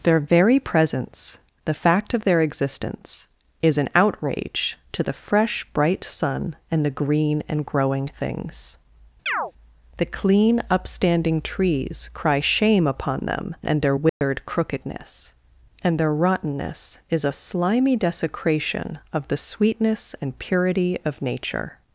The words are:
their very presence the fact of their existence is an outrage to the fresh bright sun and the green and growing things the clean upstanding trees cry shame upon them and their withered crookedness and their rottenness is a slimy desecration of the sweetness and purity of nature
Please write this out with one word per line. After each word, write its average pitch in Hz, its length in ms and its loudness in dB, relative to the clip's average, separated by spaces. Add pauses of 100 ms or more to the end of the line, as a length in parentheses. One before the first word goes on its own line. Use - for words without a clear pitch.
their 165 160 4
very 180 400 6
presence - 760 -2 (280)
the 156 100 0
fact 180 400 2
of 220 100 -2
their 175 160 4
existence - 880 -4 (360)
is 156 140 6
an 143 180 2
outrage - 840 -2 (160)
to 175 100 -2
the - 80 0
fresh - 640 0
bright 160 320 2
sun 143 500 -2 (160)
and 156 140 2
the 147 40 2
green 151 600 0
and 151 160 -2
growing 135 420 0
things - 680 -8 (1200)
the 170 80 0
clean 208 640 2
upstanding 170 720 0
trees 160 720 -2
cry 147 280 0
shame 208 440 4
upon 135 360 -2
them - 420 -4
and 151 180 0
their 139 140 2
withered 139 540 0
crookedness - 880 -6 (500)
and 165 160 0
their 156 140 2
rottenness 156 840 -2 (120)
is 160 160 0
a 143 60 0
slimy 226 680 0
desecration - 1000 -2 (120)
of 147 140 -4
the 151 100 0
sweetness - 840 0
and 135 180 -6
purity 180 680 0
of 147 160 -4
nature - 600 -6 (140)